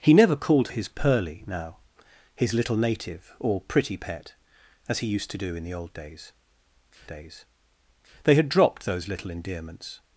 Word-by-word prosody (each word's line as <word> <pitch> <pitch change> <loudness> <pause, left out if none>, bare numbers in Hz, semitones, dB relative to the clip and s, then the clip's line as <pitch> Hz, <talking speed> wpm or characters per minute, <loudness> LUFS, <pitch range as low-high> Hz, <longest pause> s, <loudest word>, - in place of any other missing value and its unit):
He 155 - +9
never 220 -6 +9
called 145 -3 +3
his 110 -6 -6
Pearly 110 - 0
now, 85 -4 -8 0.6
his 125 - 0
little 120 0 0
native, 110 -6 -3
or 105 -6 -1
pretty - - 0
pet, - - -11 0.5
as - - -1
he - - -3
used 105 -2 -3
to - - -7
do 95 -3 -5
in 85 - -8
the 90 +2 -8
old 85 -1 -10
days 80 0 -15 0.8
days. 80 0 -15 0.8
They 150 - +8
had 150 -1 +4
dropped 185 +5 +4
those 90 -2 -4
little 95 -1 -7
endearments. 85 -1 -10
95 Hz, 165 wpm, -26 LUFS, 85-120 Hz, 0.8 s, He